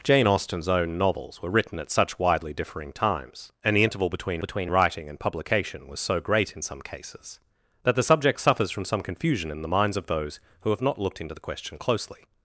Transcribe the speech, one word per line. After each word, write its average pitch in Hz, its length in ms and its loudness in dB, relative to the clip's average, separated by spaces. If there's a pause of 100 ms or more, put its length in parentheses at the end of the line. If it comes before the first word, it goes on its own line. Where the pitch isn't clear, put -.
Jane 139 220 6
Austen's 95 420 2
own 87 300 2
novels 85 460 0
were 87 80 -4
written 104 260 0
at 76 140 -8
such - 260 2
widely 80 360 2
differing 76 380 -8
times, 78 600 -4 (140)
and 107 100 4
the 104 80 8
interval 98 260 2
between 85 340 -4
between 87 320 -4
writing 87 380 4
and 73 120 -14
publication - 680 -2
was 71 120 -12
so 90 200 0
great 101 340 0
in - 80 -12
some 69 200 -12
cases, - 560 -14 (460)
that 123 100 4
the 127 80 2
subject 147 380 4
suffers 120 320 2
from 98 120 -4
some 101 180 -2
confusion 92 500 -2
in 78 100 -8
the 80 60 -6
minds 98 280 2
of 95 120 -4
those 76 320 -2 (220)
who 110 80 0
have 107 120 0
not 135 160 0
looked 98 220 -2
into 78 140 -8
the - 120 -14
question 85 320 -10
closely. - 480 -4 (180)